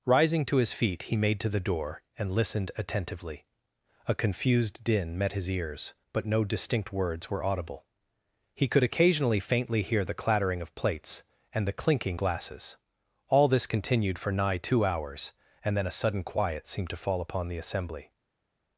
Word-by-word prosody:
Rising 155 +4 +5
to 135 +2 +1
his 125 -3 +4
feet 95 -8 -1
he - - -3
made 105 -1 +1
to 110 - 0
the 105 0 -1
door 90 -4 -4 0.2
and 100 -3 -3
listened 105 -2 +1
attentively. 90 -6 -6 0.6
A - - +1
confused 115 +2 0
din 100 -8 0
met 100 +1 -1
his 100 -3 -2
ears, 85 -6 -3 0.2
but - - -2
no 110 0 +2
distinct 105 +1 +1
words 90 -4 -3
were 100 -1 -4
audible. 95 -3 -4 0.7
He 140 - +1
could 140 +2 +4
occasionally 145 - +4
faintly 115 +1 0
hear 105 0 0
the - - -5
clattering 100 -5 +1
of 85 - -10
plates - - 0 0.3
and 110 -3 -1
the 100 - -1
clinking 105 - 0
glasses. 90 -2 -1 0.5
All 140 +2 +7
this 130 -3 +5
continued 105 -3 0
for 100 +3 -3
nigh 100 -1 +1
two 110 +4 +2
hours, 75 -6 -2 0.3
and 105 -1 -1
then 100 -2 0
a 90 - +5
sudden 105 -4 +1
quiet 85 -5 -3
seemed 95 -5 0
to 85 - -6
fall 95 +1 -2
upon 90 0 -5
the 85 -1 -6
assembly. 90 -1 -1
100 Hz, 175 wpm, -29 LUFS, 90-115 Hz, 0.7 s, All